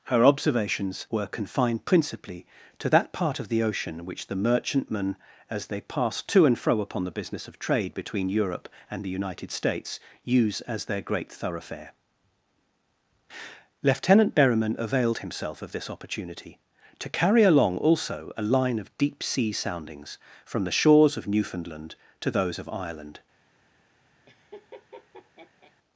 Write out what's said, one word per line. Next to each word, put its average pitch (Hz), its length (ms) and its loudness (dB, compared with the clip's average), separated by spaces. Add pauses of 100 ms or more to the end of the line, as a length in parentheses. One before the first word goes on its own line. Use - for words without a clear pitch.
Her 117 200 4
observations 120 840 2
were 104 160 -2
confined 117 580 -2
principally - 600 0 (340)
to 135 100 -4
that 139 220 4
part 151 280 -4
of 110 100 -8
the 113 120 2
ocean 90 440 -2
which - 220 -10
the 101 80 -6
merchantmen, 107 800 0 (340)
as 107 180 -6
they 104 140 -6
pass - 420 -2
to 180 220 6
and 120 120 4
fro 117 240 0
upon 101 220 -4
the 90 80 -4
business - 360 -8
of - 120 -20
trade 110 340 -2
between 95 360 -4
Europe 98 380 -2 (220)
and 104 140 -8
the 95 60 -6
United 92 420 -6
States, - 480 -4 (240)
use 120 380 2
as 110 240 -6
their 101 160 -4
great 98 300 -4
thoroughfare. 82 600 -8 (1900)
Lieutenant 190 520 6
Berryman 113 420 4
availed 117 420 0
himself 82 420 -8
of 92 100 -10
this - 180 -6
opportunity 90 680 -10 (400)
to - 100 -8
carry 208 320 4
along 143 360 6
also 85 600 0
a 107 60 -4
line 127 340 2
of 101 220 -8
deep 143 240 -2
sea 113 280 -2
soundings, 78 680 -8 (260)
from 104 200 -2
the 87 60 -2
shores 151 460 6
of 104 80 -10
Newfoundland 85 680 -4 (240)
to - 100 -2
those 95 300 0
of 95 100 -10
Ireland. 82 520 -10 (2750)